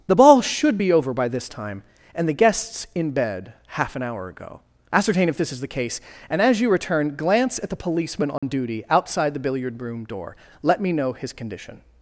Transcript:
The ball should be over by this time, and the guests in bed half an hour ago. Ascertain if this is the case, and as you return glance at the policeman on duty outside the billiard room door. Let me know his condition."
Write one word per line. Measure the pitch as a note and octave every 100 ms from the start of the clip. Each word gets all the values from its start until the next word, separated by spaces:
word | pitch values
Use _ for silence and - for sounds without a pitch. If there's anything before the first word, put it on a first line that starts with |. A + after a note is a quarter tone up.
| -
The |
ball | C#4 C#4 C#4
should | - - D4+ G3+
be | G3
over | E3 C3+
by | B2 B2
this | B2 -
time, | - G#2 G2 _ _ -
and | - E3
the |
guests | D3 A3+ - - - -
in | F3 D#3+
bed | C3+ A#2 F#2+ F#2+ - _
half | - C3+ C3+
an |
hour | B2 A2 F#2
ago. | E2+ - - _ _ _
Ascertain | F#3 G#3 F#3 F3
if | D#3
this | E3
is | B2+
the | C3+
case, | C#3 A#2+ - - - -
and | E3
as | A#3 A3
you | A#3+
return | F3+ - D#3+ D3 C#3
glance | D#3+ G#3+ B3+ -
at | -
the | F#3
policeman | F3+ E3 D#3+ - C#3+
on | D3+ C3+
duty | C#3 A#2+ A2 -
outside | D#3+ F3+ F#3+ D3+
the | C#3+
billiard | C3 C3 B2+ A#2
room | A#2+ A#2
door. | A2 G2+ E2+ - - -
Let | D3+ F3
me | F#3+
know | D#3+ C3
his | A#2+ C3
condition." | - A2+ F2+ - F#2 _ _